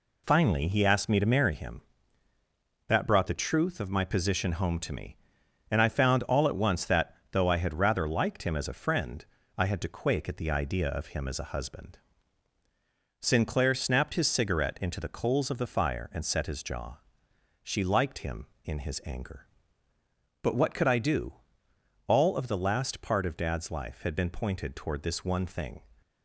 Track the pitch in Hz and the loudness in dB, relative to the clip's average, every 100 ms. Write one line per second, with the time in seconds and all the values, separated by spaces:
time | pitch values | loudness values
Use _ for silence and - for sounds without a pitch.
0 | _ _ - 156 147 73 90 101 98 101 | _ _ 2 4 6 4 2 4 6 4
1 | - 104 101 131 120 73 60 57 _ _ | 4 4 4 4 2 -2 -10 -12 _ _
2 | _ _ _ _ _ _ _ _ - 110 | _ _ _ _ _ _ _ _ 0 0
3 | 98 101 90 85 - 156 180 - 95 98 | 6 4 4 -2 0 2 0 -2 0 0
4 | 92 95 92 92 92 82 92 82 - 64 | 2 2 2 0 0 0 0 0 -4 -8
5 | 50 - _ _ _ _ _ 110 113 - | -10 -16 _ _ _ _ _ 2 4 4
6 | 131 127 - 131 151 92 107 87 - 87 | 4 4 2 2 2 2 0 0 2 2
7 | - _ _ 95 90 87 87 78 98 104 | 0 _ _ 2 4 2 0 2 0 2
8 | 78 80 185 - 95 76 71 64 - 160 | 0 0 -2 -2 -4 -2 -4 -6 -2 -2
9 | 67 71 - _ _ - 95 95 92 - | -4 -10 -16 _ _ -2 -2 0 -4 -4
10 | 147 95 - - 82 73 71 90 73 71 | -2 0 -2 -4 -2 -2 0 0 0 -2
11 | - 76 67 69 69 71 69 - - - | -6 -6 -6 -6 -6 -6 -8 -12 -16 -20
12 | _ _ _ _ _ _ _ _ _ _ | _ _ _ _ _ _ _ _ _ _
13 | _ _ - 120 107 127 131 131 - 131 | _ _ 2 2 4 2 2 0 2 2
14 | 151 - 160 - 104 82 69 - 92 85 | 2 0 0 0 0 0 0 -2 -4 -4
15 | 78 - 117 139 135 123 123 - 78 60 | -8 -4 0 0 0 -4 -2 0 0 -2
16 | 58 85 - - 78 69 - 62 57 - | -6 -6 -2 -2 -2 -6 -6 -8 -8 -14
17 | _ _ _ _ _ _ - 107 92 107 | _ _ _ _ _ _ -6 -2 2 2
18 | 139 - 78 57 - _ - 76 73 - | 2 -4 -8 -8 -12 _ -6 -6 -4 -6
19 | - 64 - - _ _ _ _ _ _ | -6 -8 -8 -14 _ _ _ _ _ _
20 | _ _ _ _ 123 120 151 - 143 123 | _ _ _ _ -2 2 0 2 2 2
21 | 139 131 58 - _ _ _ _ _ _ | 2 -2 -4 -12 _ _ _ _ _ _
22 | - 120 170 190 127 98 95 110 135 - | 2 4 4 0 -2 -2 0 -2 -4 -8
23 | - 104 92 - 85 82 - 78 62 - | -2 0 0 -2 -2 -2 -4 -6 -8 -6
24 | 90 78 87 - 110 92 69 - - 73 | -4 -2 -2 -2 -4 -4 -6 -6 -6 -4
25 | 82 - 92 90 90 - 67 55 - - | -4 -4 -2 -2 -2 -6 -8 -10 -20 -20
26 | _ _ | _ _